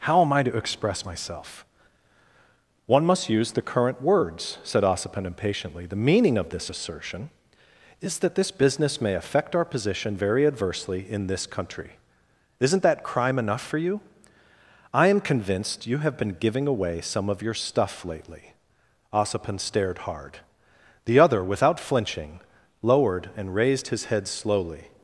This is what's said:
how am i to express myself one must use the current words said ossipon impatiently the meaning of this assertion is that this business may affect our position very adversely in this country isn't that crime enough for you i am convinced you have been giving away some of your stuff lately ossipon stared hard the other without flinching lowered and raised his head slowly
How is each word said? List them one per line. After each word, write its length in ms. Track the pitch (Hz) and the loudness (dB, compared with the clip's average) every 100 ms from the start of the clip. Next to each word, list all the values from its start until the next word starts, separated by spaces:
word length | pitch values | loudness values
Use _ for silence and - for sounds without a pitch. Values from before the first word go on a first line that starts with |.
how 200 | - 170 | 4 4
am 120 | 160 | 4
i 80 | 143 | 4
to 160 | 123 117 | 2 -2
express 480 | - - 107 95 | -4 -4 -4 -4
myself 600 | 92 85 - 82 - - - _ _ _ _ _ _ _ _ _ _ _ - | -10 -10 -10 -12 -14 -20 -20 _ _ _ _ _ _ _ _ _ _ _ 4
one 180 | 135 | 4
must 240 | 165 143 - | 6 2 2
use 220 | 110 113 | 2 2
the 180 | - - | -2 -2
current 320 | 127 123 123 | 0 0 0
words 580 | 143 196 85 82 - - | 2 2 2 -6 -12 -12
said 220 | - 110 | 0 2
ossipon 400 | 98 90 - - | 4 2 -4 -6
impatiently 600 | 95 85 104 101 85 80 87 | -8 -4 -4 -4 -8 -12 -8
the 200 | 98 123 | 0 4
meaning 300 | 202 214 110 | 4 4 2
of 140 | 82 | -2
this 200 | 87 - | -6 -10
assertion 640 | - - 76 - 87 135 _ _ _ _ _ - _ | -10 -10 -10 -12 -12 -14 _ _ _ _ _ -20 _
is 200 | 185 - | -8 -2
that 160 | 180 | 0
this 160 | - 190 | 0 -2
business 500 | - 135 131 147 - | 2 2 4 -2 0
may 140 | 110 | -2
affect 400 | 90 - - - | -2 0 -2 0
our 100 | 175 | -2
position 500 | 165 131 104 92 110 | -2 -2 -4 -4 -4
very 300 | 98 101 120 | -2 2 4
adversely 680 | 147 127 95 85 - 92 95 | 2 2 -4 -4 -6 -6 -4
in 140 | 104 | -6
this 220 | 95 92 - | -2 -4 -4
country 460 | - 87 - - - _ _ _ _ _ _ | -8 -8 -10 -14 -20 _ _ _ _ _ _
isn't 240 | 131 185 | 2 4
that 200 | 180 147 | 4 2
crime 360 | - - 123 131 | -2 0 0 0
enough 240 | 110 110 | 0 -2
for 160 | - 151 | -2 -4
you 220 | 170 208 - _ _ _ _ _ _ _ - | -2 -6 -10 _ _ _ _ _ _ _ -2
i 140 | 123 180 | 4 6
am 120 | 202 | 4
convinced 680 | 196 135 95 95 107 - 113 | 2 0 2 -2 -2 -8 -4
you 100 | 127 | -2
have 180 | 151 123 | -2 -2
been 260 | 107 90 | -4 0
giving 240 | 113 120 143 | 0 0 -2
away 340 | 120 90 85 | 0 -2 -4
some 260 | - 107 101 | -4 -4 -2
of 140 | 95 | -2
your 140 | 107 | -4
stuff 500 | 110 - - 101 - | -6 -2 0 0 -4
lately 500 | 87 80 - 80 - _ _ _ _ _ _ | -10 -10 -12 -20 -20 _ _ _ _ _ _
ossipon 480 | 107 104 123 - 98 | 0 0 -4 -6 -6
stared 380 | - 110 95 87 | -2 0 -2 -4
hard 400 | - 78 71 - _ _ _ _ _ _ | -8 -10 -14 -20 _ _ _ _ _ _
the 160 | - 123 | 4 8
other 200 | 165 110 | 8 6
without 380 | 92 98 139 170 | 0 4 4 2
flinching 640 | - 131 104 - 76 85 - _ _ _ | 0 0 0 -8 -10 -16 -20 _ _ _
lowered 480 | 110 135 120 90 87 - | 2 4 4 0 -8 -10
and 180 | 95 | -4
raised 320 | 95 127 131 - | 0 2 0 -2
his 180 | 113 | -6
head 220 | - 107 98 | -2 -2 -2
slowly 640 | - 107 101 85 76 - - | -6 0 0 0 -10 -16 -20